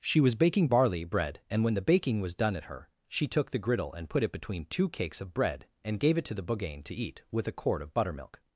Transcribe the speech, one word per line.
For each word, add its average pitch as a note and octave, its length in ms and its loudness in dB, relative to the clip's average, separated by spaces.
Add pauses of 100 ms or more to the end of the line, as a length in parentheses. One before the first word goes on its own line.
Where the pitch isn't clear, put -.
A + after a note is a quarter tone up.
She - 160 4
was C3 140 6
baking E3 340 4
barley A#2+ 360 4
bread, E2+ 460 -2
and G#2+ 140 2
when A2+ 120 2
the G2 60 0
baking B2 400 2
was F2+ 120 -4
done G#2+ 220 0
at D#2+ 100 -8
her, - 240 -12 (180)
she - 200 -2
took - 240 0
the A#2+ 80 -2
griddle F#2+ 340 0
and E2 160 -8
put B2+ 140 0
it G#2 80 0
between F2 340 -6
two - 240 0
cakes - 320 -4
of F#2 120 -10
bread, E2 340 -2 (160)
and G#2+ 160 -2
gave D#3 180 4
it D#3 80 -2
to - 80 -6
the G2 100 -4
Buggane E2+ 420 -4
to - 100 -10
eat, D#2+ 260 -6 (100)
with A2 160 0
a - 40 -4
quart E2+ 320 -2
of D2+ 100 -12
buttermilk. E2+ 480 -4 (140)